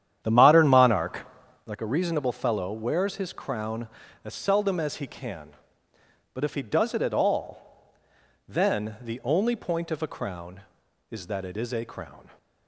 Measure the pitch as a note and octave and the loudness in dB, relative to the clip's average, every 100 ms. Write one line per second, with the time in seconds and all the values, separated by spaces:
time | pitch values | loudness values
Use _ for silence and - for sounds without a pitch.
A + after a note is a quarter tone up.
0 | _ _ A2+ A#2 C3+ E3 D3+ C3 B2+ F#2+ | _ _ 2 8 10 8 8 8 8 4
1 | E2+ - - - - _ - G#2 G#2+ C#3+ | 0 -6 -14 -20 -20 _ -12 -8 -2 -2
2 | F3 E3 C3 - B2 G#2 F#2 A2 A2+ D#3+ | 0 0 -2 -2 0 0 -2 -4 -2 -2
3 | G3 - F#3 - - A#2 G#2+ A2 A#2 - | -2 -4 -8 -8 -6 -4 -4 -6 -8 -14
4 | - - A2 - - G3+ G3 F3 D3+ - | -20 -16 -14 -6 0 2 2 -2 -4 -6
5 | C#3 - B2 F2 D2+ - _ _ _ _ | -10 -8 -8 -8 -12 -20 _ _ _ _
6 | _ _ _ - C#3+ D3 A2+ D3+ A#3 G#3+ | _ _ _ -6 -4 -4 0 0 2 0
7 | B2+ G#2+ F#3+ B2+ - - - - _ _ | 0 2 2 0 -4 -16 -20 -20 _ _
8 | _ _ _ _ - A#2+ G3 A2 G#2+ G#2+ | _ _ _ _ -6 0 0 0 -4 -8
9 | A#2 A#2+ A#2+ E3 A#3 A#3+ - E3 E3+ D#3 | -8 -6 0 0 0 -2 -4 -4 -4 -6
10 | D#3 - G#2+ F2 E2+ G2 - _ _ _ | -6 -6 -6 -6 -10 -14 -20 _ _ _
11 | _ G#2+ F2+ G2 F#2 F#2 A#2 A#2 A#2 - | _ -12 -6 -6 -4 -6 -4 -4 -6 -10
12 | D#2+ C#2 - - _ _ | -12 -16 -20 -20 _ _